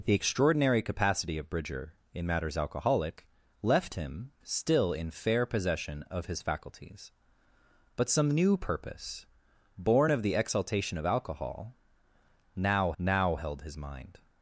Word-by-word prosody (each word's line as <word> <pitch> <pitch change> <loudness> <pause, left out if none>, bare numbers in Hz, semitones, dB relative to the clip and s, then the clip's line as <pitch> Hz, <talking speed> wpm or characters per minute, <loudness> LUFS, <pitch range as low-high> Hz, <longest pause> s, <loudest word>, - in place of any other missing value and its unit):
The 105 - +4
extraordinary 135 +2 +4
capacity 95 -6 0
of 75 0 -8
Bridger 80 -3 -6 0.2
in 85 - -6
matters 80 -3 -2
alcoholic 75 -1 -1 0.3
left - - +3
him 125 +5 -8
still 160 - +2
in 80 0 -6
fair 110 +10 +1
possession 85 -10 -2
of - - -5
his - - -5
faculties; - - -8 0.8
but 120 - 0
some 150 -1 +4
new 185 +6 +5
purpose, - - -7 0.5
born 120 - +5
of 145 -6 +3
the 100 -2 0
exaltation 100 -4 0
of 75 - -6
alcohol, 115 +5 -3 0.8
now 95 -2 +2
now 95 -2 +2
held 75 -2 -7
his 75 -2 -12
mind. 70 -3 -12
95 Hz, 135 wpm, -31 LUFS, 80-115 Hz, 0.8 s, new